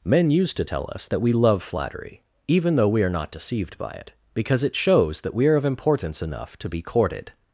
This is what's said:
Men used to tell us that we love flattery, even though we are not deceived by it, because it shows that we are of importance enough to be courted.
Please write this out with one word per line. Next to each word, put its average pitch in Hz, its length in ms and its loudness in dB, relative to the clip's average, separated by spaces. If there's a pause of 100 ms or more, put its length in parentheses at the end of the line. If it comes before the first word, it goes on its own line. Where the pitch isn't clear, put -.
Men 156 280 4
used 175 260 2
to 85 80 -2
tell 73 300 -6
us - 160 -8
that 98 120 0
we 117 120 2
love 113 280 4
flattery, - 600 -8 (260)
even 170 280 2
though 110 120 4
we 107 160 2
are 90 60 2
not 80 220 -2
deceived - 460 -6
by - 140 -8
it, - 220 -16 (200)
because 123 300 0
it - 120 -2
shows 98 460 2
that 92 140 -6
we 123 120 2
are 156 80 4
of 143 100 0
importance 135 560 -2
enough 73 380 -8
to - 100 -8
be 82 120 -6
courted. - 520 -2 (200)